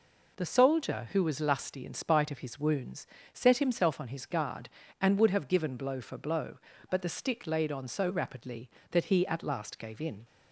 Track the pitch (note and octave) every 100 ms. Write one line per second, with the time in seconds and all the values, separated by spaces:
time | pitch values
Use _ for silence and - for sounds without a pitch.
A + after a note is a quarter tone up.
0 | _ _ _ - - - C4 D#4+ - A2
1 | A#2 G3 E3 C#3+ D3 C#3 - C#3 C#3 B2
2 | - D#3 D3 C#3+ B2 - D3+ D3 B2 C3
3 | - - - - B3 B3 C#4 A#3 E3+ -
4 | B2+ C3 - E3+ C#3 - A#2+ - - _
5 | F#3+ G3 A3 F#3+ C#3 F#3 D3+ B2+ C3+ C3
6 | - B2 D3 D#3+ - - - - - F#3
7 | F3+ - - A#3 - D#3+ D3+ C#3 B2+ -
8 | F3+ G3 C3 A#2+ B2+ A#2+ B2 - _ F3
9 | - F#3 - D#3+ D3+ A#2+ - - A2+ A2
10 | D#3 G#2 A#2 _ _